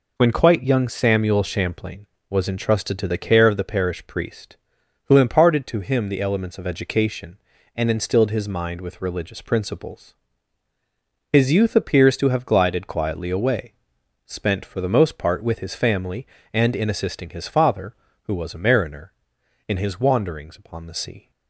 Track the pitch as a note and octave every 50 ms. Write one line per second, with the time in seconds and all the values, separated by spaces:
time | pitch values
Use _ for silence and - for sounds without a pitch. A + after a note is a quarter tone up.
0 | _ _ _ _ B2 A#2+ A2+ - - E3+ F3 - A#2 C3 C3 C3 B2+ A#2+ - -
1 | - A2+ A2 A2 A2 G#2+ G#2 G2+ F#2+ - - G#2+ F#2 F2+ F2 - - F#2 - G2
2 | G2+ _ _ _ _ _ G2 G2 F2+ - F#2+ F#2 - - G#2+ G2+ - - G2+ F#2+
3 | - F2 F2+ - - - A2+ A2+ A2+ A2+ G#2 G2 G2 - - G2 F#2 F2+ E2+ -
4 | - - - F2 E2+ - - - - _ - _ _ _ _ _ _ _ _ _
5 | _ _ C#3 C#3 B2+ A#2 - D#3 E3 F3 D#3+ D3 C3 - - G#2+ F#2+ G#2 C3+ B2
6 | G#2+ G2 G2+ - G2+ G2 G2+ F#2+ F#2 F2 - - F2+ F2+ F2 - F2 - - A2+
7 | A2 G#2+ - - - E2+ - _ _ _ _ _ _ _ _ A#2 A#2+ A#2 A2 A2
8 | - - - A#2 A2 G#2 G#2+ A2 G2+ G#2 G2 F2 F2 E2+ F2 F2 F#2 F2+ - -
9 | F#2 F2+ F2 F2+ E2 - - - - - B2 A2 G#2 - G2+ - - D2 - _
10 | - _ _ _ _ _ _ _ _ _ _ _ _ _ _ _ _ _ _ _
11 | _ _ _ _ _ _ - C#3+ C3 C3 D3+ G3 A#3 A3 - - - - - C#3
12 | C3+ C3+ - - C#3 C3+ B2 B2 B2+ - A2+ G2 F2+ F2+ F2+ F2+ F2+ - - E2+
13 | D#2 D#2 E2 E2 F2 F2 F2+ F#2+ A2 C3 B2 - - - _ _ _ _ _ _
14 | _ _ _ _ _ _ - - - G#2+ G2 F#2+ - - - F#2+ F2+ F2+ G2+ B2+
15 | D#3+ D3+ - - - F2 F2+ - - A#2 A2+ - - - - - - A#2 G#2 F#2+
16 | F#2 F#2 F2+ A2+ - _ _ _ _ _ - A2 A#2 A#2 - G2 A2 G#2+ G2+ -
17 | - F2+ - - F2+ D#2+ - F2 - - - D3+ D#3+ C#3+ G#2 F#2+ F2 G#2+ _ _
18 | _ _ _ _ _ - G#2 F2 E2 E2 - E2+ F2+ A2 C3 A2+ F2 D2 C#2+ C#2+
19 | - - _ _ _ _ _ _ _ _ _ _ _ - G#2 F2+ G2+ G2+ F2+ F#2
20 | B2 C#3 C3 A#2 G2+ F2+ D#2+ D2+ D2+ D#2 - - _ - F2 E2+ E2+ E2 D#2+ -
21 | - - F2+ G#2+ _ _ _ _ _